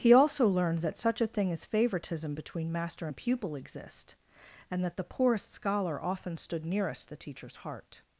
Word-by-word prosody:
He 240 0 +10
also 275 -1 +8
learned 180 -4 +3
that 160 -1 -2
such 230 +1 +1
a 230 - +5
thing 205 -4 0
as 165 - -4
favoritism 175 -9 0
between 160 +2 -5
master 170 -1 -3
and 150 - -6
pupil 240 - -1
exist, 135 - -11 0.6
and 180 0 0
that 175 0 -3
the 185 - -2
poorest 240 +3 +2
scholar 195 -7 -1
often 180 -2 -3
stood 165 0 -5
nearest 195 +4 -1
the - - -10
teacher's - - -10
heart. - - -11
180 Hz, 185 wpm, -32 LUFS, 165-225 Hz, 0.6 s, He